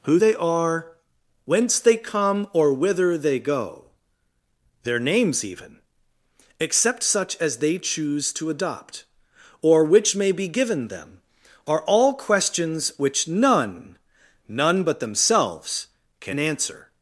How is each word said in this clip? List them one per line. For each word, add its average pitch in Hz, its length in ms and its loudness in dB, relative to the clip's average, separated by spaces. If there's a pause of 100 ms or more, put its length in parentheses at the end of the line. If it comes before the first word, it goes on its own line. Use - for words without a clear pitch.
Who 156 160 4
they 214 180 4
are, 165 580 -2 (520)
whence 220 340 0
they 226 180 4
come 202 540 -2
or 151 200 4
whither 175 460 0
they 143 220 0
go, 127 460 -6 (960)
their 120 160 -2
names 165 440 0
even, - 340 -14 (840)
except 226 420 -2
such - 360 -2
as 143 200 -2
they 156 220 0
choose 147 540 -4
to 160 160 -6
adopt 147 560 -8 (540)
or 160 240 6
which 196 320 4
may 196 140 0
be 185 180 -2
given 170 400 -2
them, 90 300 -16 (480)
are 151 220 0
all 247 260 4
questions 170 840 -2
which 139 300 -2
none 160 720 0 (500)
none 160 360 0
but 156 160 -2
themselves 110 880 -2 (320)
can 131 180 -8
answer. - 520 -6 (120)